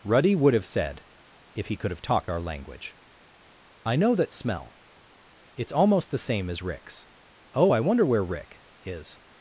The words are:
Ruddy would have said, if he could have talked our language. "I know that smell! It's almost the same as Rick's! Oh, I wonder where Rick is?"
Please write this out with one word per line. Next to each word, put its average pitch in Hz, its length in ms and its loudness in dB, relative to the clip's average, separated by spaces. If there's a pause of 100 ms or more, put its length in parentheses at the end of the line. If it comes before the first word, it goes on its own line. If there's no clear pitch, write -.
Ruddy 139 300 4
would 139 220 6
have 104 100 2
said, 76 400 -4 (480)
if 107 140 -6
he 104 100 -4
could 92 140 -4
have 85 100 -10
talked 110 300 -2
our 85 120 -4
language. 69 560 -12 (880)
"I 117 120 0
know 226 180 2
that 180 160 0
smell! 76 460 -6 (800)
It's - 160 -6
almost 185 380 2
the - 140 0
same 98 240 -2
as 87 140 -6
Rick's! - 460 -10 (440)
Oh, 170 200 4
I 117 100 4
wonder 208 240 2
where 117 180 2
Rick 85 400 -8 (200)
is?" - 340 -12 (240)